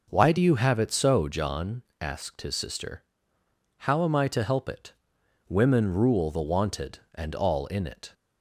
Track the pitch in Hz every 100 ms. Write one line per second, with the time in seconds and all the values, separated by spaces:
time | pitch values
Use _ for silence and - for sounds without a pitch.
0 | _ 87 139 170 180 127 131 113 110 -
1 | 139 123 73 80 71 71 92 123 _ _
2 | 76 - - - 71 - - - - -
3 | _ _ _ _ _ _ _ _ - 147
4 | 170 147 139 - 104 135 - - - _
5 | _ _ _ _ _ 92 131 123 104 90
6 | 123 107 78 80 76 90 104 - 67 -
7 | _ - 78 76 95 73 69 101 82 -
8 | - _ _ _